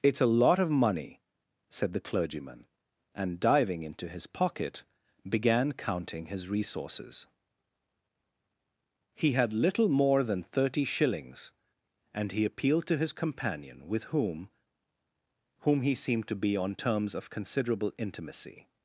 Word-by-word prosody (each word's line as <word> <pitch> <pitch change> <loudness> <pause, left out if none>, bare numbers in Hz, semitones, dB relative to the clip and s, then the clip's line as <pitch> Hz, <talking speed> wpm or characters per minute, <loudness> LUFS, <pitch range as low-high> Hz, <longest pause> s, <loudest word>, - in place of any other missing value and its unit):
"It's 140 +1 +4
a 120 -1 +6
lot 180 - +6
of 185 -4 +2
money," 110 - +1 0.5
said - - -2
the - - -1
clergyman, 65 -5 -4 0.5
and, 90 -3 -4
diving 95 - +4
into 80 -1 -8
his - - -9
pocket, - - -2 0.4
began 115 +6 +3
counting 80 -6 -5
his 95 -1 -7
resources. 105 +1 -4 1.9
He 150 -5 +2
had 125 -4 +3
little 185 - +3
more 135 -1 +5
than 100 -6 -2
thirty 135 +1 +1
shillings, 65 - -1 0.6
and 105 -2 -3
he 110 +2 +1
appealed 145 +9 +1
to 165 -3 +1
his 160 +1 0
companion, 75 - -5
with 110 +2 -2
whom 95 - -2 1.1
whom 145 -2 +3
he 135 0 +2
seemed 115 -4 -1
to 110 - -2
be 100 +1 +1
on 95 +1 -2
terms 105 -3 -1
of - - -8
considerable 110 0 -1
intimacy. 105 -7 -8
110 Hz, 135 wpm, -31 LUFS, 95-135 Hz, 1.9 s, a